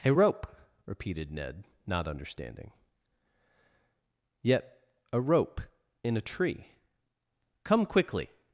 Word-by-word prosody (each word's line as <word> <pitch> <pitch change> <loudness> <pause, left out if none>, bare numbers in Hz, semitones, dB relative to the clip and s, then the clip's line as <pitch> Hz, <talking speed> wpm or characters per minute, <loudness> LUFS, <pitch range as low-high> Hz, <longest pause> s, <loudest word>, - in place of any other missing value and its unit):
"A 135 - +6
rope!" 200 +7 +4 0.3
repeated 95 -7 -7
Ned, 75 +7 -9 0.2
not 85 -5 -1
understanding. 75 -3 -10 1.7
"Yet, - - +2 0.3
a 120 - +2
rope 160 +6 +3 0.4
in 115 -1 +1
a 110 - 0
tree. 145 +11 -2 0.9
Come 215 0 +5
quickly!" 190 -2 +2
110 Hz, 100 wpm, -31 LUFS, -, 1.7 s, A